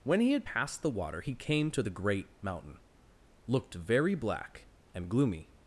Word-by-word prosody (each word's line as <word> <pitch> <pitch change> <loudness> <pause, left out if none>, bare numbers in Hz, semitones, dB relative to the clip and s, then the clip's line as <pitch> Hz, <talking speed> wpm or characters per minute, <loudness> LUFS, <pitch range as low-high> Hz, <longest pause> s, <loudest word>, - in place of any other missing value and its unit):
When 170 - +4
he 245 +3 +6
had 285 - +1
passed - - -2
the - - +1
water - - -5
he 140 -4 -5
came 150 +6 +1
to 135 - +2
the 105 - -3
great 95 +1 -3
mountain, - - -7 0.7
looked 130 +1 0
very 125 - +3
black 105 - -4 0.3
and 90 -1 -8
gloomy. 110 - +1
125 Hz, 180 wpm, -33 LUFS, 95-150 Hz, 0.7 s, he